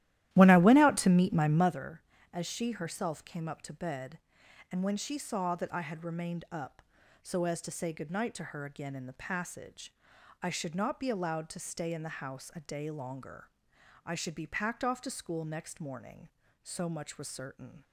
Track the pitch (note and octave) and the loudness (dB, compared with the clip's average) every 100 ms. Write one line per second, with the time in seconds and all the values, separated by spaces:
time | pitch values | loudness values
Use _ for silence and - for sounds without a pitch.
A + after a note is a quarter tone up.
0 | _ _ _ - F#3 F3+ F#3 C#4 D4 G3+ | _ _ _ 10 12 12 12 10 10 6
1 | F#3+ F3+ F3+ E3 D3+ D#3 F3+ C#3+ C3+ D#3+ | 6 6 4 2 4 4 4 0 -10 -14
2 | _ _ _ F3 E3+ - A#3+ G#3 E3 - | _ _ _ -8 -8 -6 -6 -6 -8 -4
3 | F3+ D3+ - E3+ D#3+ D3 - D3+ F3 C3+ | -4 -6 -10 -8 -6 -8 -12 -8 -6 -6
4 | C3 D#3+ _ _ - - - F#3 F#3+ G#3 | -10 -16 _ _ -20 -20 -8 -4 -2 -2
5 | - C#4+ - G#3+ F3+ F3 F3+ F3 D3 E3 | -4 -8 -6 -2 -2 -2 -4 -4 -6 -8
6 | E3+ E3 F3 E3+ - E3 B2+ - _ _ | -8 -6 -6 -6 -8 -10 -10 -14 _ _
7 | _ _ - F#3 F3 E3 - - F3 D#3+ | _ _ -6 -2 0 -2 -6 -6 -6 -6
8 | D3+ F#3+ A#3 - D#3+ D3+ C#3+ C#3+ C#3 C3+ | -6 -4 -4 -6 -10 -8 -10 -10 -10 -8
9 | B2+ - - F3+ F3 - - - - _ | -10 -12 -6 -4 -4 -12 -16 -16 -20 _
10 | _ - - - F3+ - F3 E3+ A3 D4+ | _ -20 -20 -6 -4 -4 -4 -2 -2 -2
11 | C4 G#3 F3 D#3+ D#3+ F3 - - E3+ E3 | -4 -2 -2 -2 -6 -12 -10 -6 -4 -4
12 | D#3+ - C#3 C3+ - E3+ C#3+ C#3+ D3+ D3+ | -6 -8 -8 -10 -12 -16 -10 -6 -6 -6
13 | B2+ C3+ - - - _ _ _ - - | -8 -10 -12 -16 -18 _ _ _ -20 -18
14 | - E3+ - D#3 D#3 - G#3+ A#3+ B3 B3 | -8 -6 -6 -6 -8 -4 -4 -2 -2 -2
15 | C4+ - - E3 D#3 D#3 - - D3 B2 | -6 -10 -6 -6 -4 -8 -10 -12 -10 -10
16 | G#2+ - - _ _ _ - - E3+ D#3+ | -14 -20 -20 _ _ _ -12 -4 -4 -4
17 | D3 - D3 - C3 - B2+ E3 _ | -8 -12 -12 -10 -12 -12 -16 -18 _